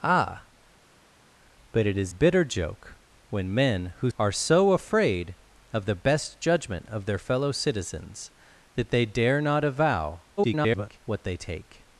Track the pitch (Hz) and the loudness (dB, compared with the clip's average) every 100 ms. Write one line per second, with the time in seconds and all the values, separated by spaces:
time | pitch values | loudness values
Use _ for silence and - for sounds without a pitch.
0 | 151 180 92 90 - - - _ _ _ | 2 2 2 -6 -18 -20 -20 _ _ _
1 | _ _ _ _ - - - 113 104 98 | _ _ _ _ -20 -20 -4 0 2 0
2 | 92 87 160 185 147 - 80 - - - | -4 4 4 4 0 -2 -4 -6 -20 -20
3 | _ - _ 104 92 107 135 95 90 - | _ -20 _ -6 -2 0 2 0 -4 -4
4 | 127 - 104 - - 165 196 185 - 214 | -4 0 -2 0 2 4 6 2 2 0
5 | 180 90 87 90 - - _ 110 101 95 | 2 0 -6 -12 -20 -20 _ -4 -2 0
6 | 135 151 - - 165 170 - 90 - 107 | 0 0 -2 -4 0 0 0 -8 -6 -8
7 | 98 98 - 127 143 131 151 110 85 82 | -4 -4 -2 0 0 0 -2 -2 -6 -10
8 | 87 95 - _ - - _ - 120 123 | -12 -16 -18 _ -20 -20 _ -6 0 2
9 | 117 120 117 139 147 147 147 131 151 101 | 2 2 2 2 2 2 0 2 2 2
10 | 76 82 _ - 160 151 151 98 104 - | -2 -8 _ -2 0 2 2 0 -4 -12
11 | - 104 101 90 - 80 - - - | -6 -6 -4 -8 -8 -10 -10 -20 -20